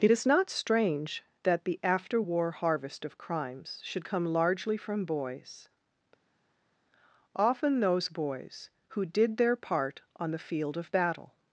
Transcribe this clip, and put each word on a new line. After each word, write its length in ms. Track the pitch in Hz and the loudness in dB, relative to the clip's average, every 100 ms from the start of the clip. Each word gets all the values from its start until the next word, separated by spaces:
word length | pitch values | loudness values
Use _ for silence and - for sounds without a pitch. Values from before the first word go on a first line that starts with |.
It 100 | 208 | 6
is 160 | 226 254 | 4 4
not 240 | 302 381 | 2 2
strange 760 | - - 226 214 147 151 - _ _ | -4 0 2 2 0 -4 -10 _ _
that 220 | 185 175 - | 0 2 0
the 120 | 175 | -2
after 380 | 185 185 - 233 | 0 0 0 -2
war 320 | 180 170 170 | 0 0 0
harvest 520 | 160 165 151 135 - | 0 0 0 -2 -8
of 140 | 151 - | -10 -10
crimes 640 | - 165 131 131 - - | -4 -4 -4 -8 -14 -14
should 220 | - 185 | -8 -8
come 260 | - 185 170 | -4 -2 0
largely 460 | 165 165 185 220 214 | 2 2 2 -2 -4
from 280 | - 208 | -4 -4
boys, 640 | 170 151 131 127 - - - _ _ _ _ _ _ _ _ _ _ _ _ _ _ _ _ | -2 -2 -4 -8 -14 -20 -20 _ _ _ _ _ _ _ _ _ _ _ _ _ _ _ _
often 460 | - 214 254 294 269 | 2 2 4 2 4
those 280 | 196 180 - | 4 2 0
boys 600 | 165 147 131 - - - _ _ | -4 -4 -4 -10 -16 -20 _ _
who 140 | - | -4
did 320 | 180 202 220 220 | -2 2 2 4
their 200 | 240 240 | 2 2
part 460 | - 165 135 - _ | 0 -2 -2 -6 _
on 160 | - 165 | -6 -4
the 80 | 160 | -4
field 400 | - 156 151 156 | -4 -4 -2 -4
of 140 | 165 | -2
battle. 420 | 185 175 165 - _ _ | 2 2 -2 -10 _ _